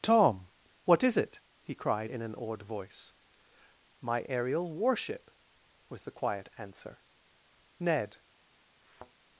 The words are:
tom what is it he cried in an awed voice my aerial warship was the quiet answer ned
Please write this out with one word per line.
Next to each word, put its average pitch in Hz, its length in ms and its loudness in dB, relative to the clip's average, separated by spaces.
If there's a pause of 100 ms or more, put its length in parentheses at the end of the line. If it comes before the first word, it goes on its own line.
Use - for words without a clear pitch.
tom 139 480 4 (360)
what 175 180 8
is 254 120 2
it - 260 0 (200)
he - 140 -10
cried 110 360 -2
in 120 140 -6
an 110 140 -6
awed 110 260 -6
voice 101 540 -10 (840)
my 120 300 -2
aerial 135 420 -2
warship 202 600 -2 (580)
was 113 140 -12
the - 80 -10
quiet 101 480 -4
answer - 400 -12 (800)
ned 151 400 0 (1200)